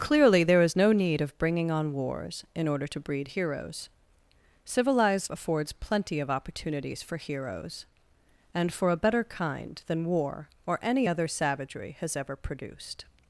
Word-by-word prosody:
Clearly, 270 - +7
there 175 +1 +7
is 170 0 +3
no 200 +4 +7
need 175 -7 +2
of 145 -1 -3
bringing 165 0 +1
on 155 -2 -1
wars 140 +5 -5
in 165 -1 -1
order 145 -1 -1
to 150 - -7
breed 140 -1 -5
heroes. 160 -1 -4 0.8
Civilized 235 -7 +3
affords 155 -3 -3
plenty 200 -7 -2
of 140 -1 -4
opportunities 145 +1 -4
for 170 - -7
heroes, 135 -2 -8 0.7
and 175 0 0
for 185 +3 +1
a 175 - +4
better 220 +7 +3
kind 170 -8 -6
than 165 -1 -2
war 155 -3 -2 0.2
or 175 - 0
any 245 +2 +2
other 170 -5 +1
savagery 140 -1 -3
has 160 -2 -3
ever 135 -1 -5
produced. 140 0 -11
165 Hz, 160 wpm, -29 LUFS, 145-180 Hz, 0.8 s, Clearly